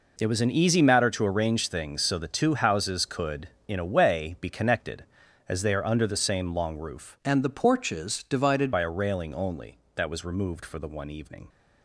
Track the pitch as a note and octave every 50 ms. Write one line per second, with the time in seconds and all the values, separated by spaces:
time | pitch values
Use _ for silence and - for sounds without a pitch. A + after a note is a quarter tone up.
0 | _ _ _ - A2 G#2+ A#2 G#2 A#2+ B2 A#2 D#3 E3+ F#3 D#3 F#3 D3+ C3 B2+ B2
1 | A#2+ A#2 G#2 - A2 G2 F#2+ G#2+ G#2+ A2 A2+ A2 - - - E2+ D#2 D2 C#2+ D2
2 | - - G2 E2+ E2 D#2+ - - D#3 D#3+ D3+ A#2+ C3 A2 G2+ G2+ F#2+ F#2+ F#2 F2
3 | - - - - E2+ D#2 D2 C#2+ - - _ _ _ - G#2 F#2 E2+ F2+ A2+ C#3
4 | - G#2+ F2 D#2+ D#2 D#2+ F2 - - F2 - - G#2 A#2 A#2+ - _ - A1 -
5 | - _ _ _ - _ _ _ _ - F#2+ F2+ G2 G#2+ G2 G2 - A2 A#2 A#2
6 | A#2 G2+ G#2 - - - G2+ F#2 F#2 F2 E2+ E2+ E2+ D#2+ D#2+ D2+ D#2+ D#2 C2 C#2+
7 | - - - _ _ C3+ C#3 C#3 C3 C#3 - - - A#3+ C4 B3+ - - - -
8 | D#2+ G#2 - - - _ D3 B2+ C#3 C#3 C#3 C3+ C#3+ C3 A2+ F2+ E2+ E2 E2 F#2
9 | G2+ G2+ G2 F2+ E2+ D#2 B1+ D#2 F#2+ F#2+ E2+ C#2 A1+ G#1+ - _ _ _ _ -
10 | F2 D#2 E2 E2 - F2 F2 G2 G2+ F2+ E2+ D#2+ - - - D2+ D#2 D2+ D2+ D2
11 | D2 D2 D2+ D2+ D2 - - - - E2 _ _ _ _ _ _